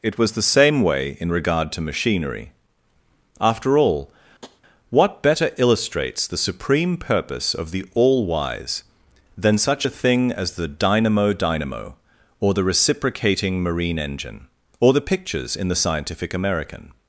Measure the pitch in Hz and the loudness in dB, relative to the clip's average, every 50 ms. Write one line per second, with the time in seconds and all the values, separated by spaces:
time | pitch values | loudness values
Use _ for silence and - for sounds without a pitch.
0 | - 110 - - 117 104 - 110 104 - - 139 143 147 151 139 104 85 71 67 | -2 -4 2 2 0 2 2 -2 -2 2 4 6 6 6 4 4 2 2 2 0
1 | 67 69 67 - 85 85 85 87 78 87 82 80 80 76 - - 80 76 76 - | -2 -6 -6 -6 -4 -2 -2 0 0 0 0 0 -2 -4 -6 -8 -6 -6 -6 -2
2 | - 117 104 90 78 69 58 53 55 - _ _ _ _ _ _ _ _ _ _ | -2 0 0 0 -2 -4 -8 -10 -12 -16 _ _ _ _ _ _ _ _ _ _
3 | _ _ _ _ _ _ _ - - 113 113 - - 131 139 151 147 107 80 71 | _ _ _ _ _ _ _ 0 0 0 0 0 0 2 4 4 4 4 2 0
4 | 71 - _ _ _ _ _ _ - - _ _ _ _ _ _ _ _ 117 135 | -6 -10 _ _ _ _ _ _ -20 -20 _ _ _ _ _ _ _ _ 4 4
5 | 180 202 - - - 143 156 - 165 - - - 127 123 117 - - - - 80 | 4 4 0 0 2 2 2 2 0 -2 0 2 4 4 4 2 0 -6 -4 -4
6 | 69 64 - - - - 87 85 - - 92 - - - 135 151 170 180 175 170 | -4 -4 -6 -6 -6 -6 -4 -4 -4 -4 -6 -6 0 0 2 2 2 -2 -4 -4
7 | - - 117 90 78 - 69 64 - - - - 82 80 87 95 - - _ 117 | -2 0 0 0 0 -4 -8 -6 -4 -4 -4 -4 -6 -4 -6 -6 -6 -2 _ 4
8 | 120 131 135 131 110 85 82 78 71 65 58 52 - - - - _ _ _ _ | 4 4 4 2 2 0 -2 -2 -2 -4 -6 -8 -8 -10 -10 -10 _ _ _ _
9 | _ _ _ _ _ _ _ - 92 107 107 104 - 139 143 147 - 127 - - | _ _ _ _ _ _ _ 0 2 2 4 4 2 0 0 0 -2 -4 -4 0
10 | - 127 123 123 127 123 - - 95 87 - - 85 78 73 - 98 95 104 110 | 0 2 2 4 2 0 -2 -2 -6 -6 -4 -6 -6 -6 -4 -2 0 2 2 4
11 | 113 110 107 104 104 104 101 87 92 82 82 78 73 67 - 57 52 - - _ | 2 2 2 2 2 2 2 0 0 0 0 -2 -4 -6 -6 -8 -10 -12 -16 _
12 | _ _ _ _ _ _ _ _ 101 98 95 98 92 95 87 - - - 147 - | _ _ _ _ _ _ _ _ 0 2 2 4 2 2 2 2 2 0 0 0
13 | - 127 - - - 107 95 - - 95 92 92 90 87 85 85 87 85 85 80 | -2 -4 -4 0 0 0 2 2 0 -2 -2 0 -2 0 0 0 -2 -2 -2 -4
14 | 76 71 69 69 - 60 53 53 - _ _ _ _ _ _ _ 123 127 131 147 | -4 -6 -8 -10 -10 -12 -14 -16 -20 _ _ _ _ _ _ _ 4 4 4 4
15 | 143 - 196 185 185 - - 76 64 60 - - 95 92 90 - - 85 80 76 | -2 -2 -6 -4 -4 -8 -8 -8 -6 -8 -8 -4 -4 -2 -2 -2 -2 -2 -2 -4
16 | 71 - 90 - 90 85 - 90 95 98 92 80 76 - - - - 78 - _ | -6 -8 -8 -8 -8 -6 -6 -4 -2 -2 -2 -4 -6 -8 -14 -18 -18 -20 -20 _
17 | _ | _